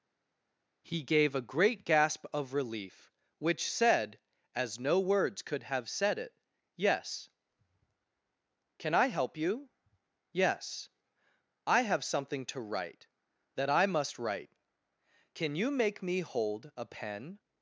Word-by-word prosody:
He 170 -1 -3
gave 150 0 +4
a 135 - 0
great 195 - +2
gasp 155 -2 +4
of 140 -3 -4
relief, 115 -9 -5 0.3
which 170 +3 +1
said, 110 - +3 0.3
as 120 -2 -3
no 145 +8 +3
words 195 +1 +2
could 145 -3 -5
have 130 -4 -3
said 200 - +1
it, - - -9 0.4
Yes. - - 0 1.5
'Can - - -3
I - - +7
help 140 - -2
you?' 200 - -2 0.6
'Yes. - - 0 0.8
I 240 - +6
have 195 - +1
something 140 0 -2
to 130 - -6
write 110 -2 -6 0.5
that 135 +1 -1
I 160 +7 +6
must 150 -8 -1
write; 120 - -4 0.8
can 155 -3 -2
you 225 - +1
make 215 -7 +1
me 180 0 0
hold 110 -4 -3
a 120 - -7
pen? 120 - -9
150 Hz, 130 wpm, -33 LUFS, 130-190 Hz, 1.5 s, I